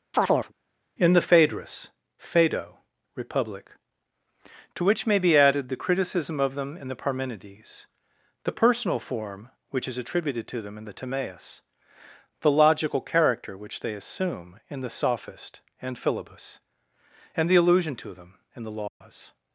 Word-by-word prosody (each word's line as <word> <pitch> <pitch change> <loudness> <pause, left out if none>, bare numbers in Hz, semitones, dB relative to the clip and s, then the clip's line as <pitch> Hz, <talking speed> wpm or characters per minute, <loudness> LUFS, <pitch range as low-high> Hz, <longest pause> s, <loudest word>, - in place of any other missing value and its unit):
in 175 0 +6
the 175 - +7
Phaedrus, 165 -3 +3 0.3
Phaedo, 165 -2 +1 0.4
Republic; - - -5 1.0
to - - -3
which 205 +2 +3
may 210 -2 +4
be 175 -4 +4
added 140 -2 +6
the 130 - -3
criticism 180 -4 -1
of 135 -1 +1
them 140 +3 -6
in 135 -6 -11
the 130 - -5
Parmenides, 115 -7 -7 0.6
the - - -1
personal 240 +1 +2
form 110 -1 -8 0.2
which 130 -1 -2
is 125 -1 -5
attributed 130 -2 -3
to 120 -3 -6
them 105 +1 -11
in 110 - -13
the 105 -2 -12
Timaeus, 130 -8 -7 0.8
the 150 - +5
logical 155 +1 +4
character 130 -11 +1
which 105 +1 -9
they 110 - -4
assume 100 - -5
in 140 -2 -7
the 125 - -5
Sophist 120 0 -3 0.2
and 130 -1 -6
Philebus, - - -5 0.8
and 160 +1 +2
the 185 - +6
allusion 175 -4 +5
to 100 - -11
them 90 +1 -20 0.2
in 120 - -10
the 110 - -8
Laws. 105 -1 -10
135 Hz, 145 wpm, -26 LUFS, 110-165 Hz, 1.0 s, the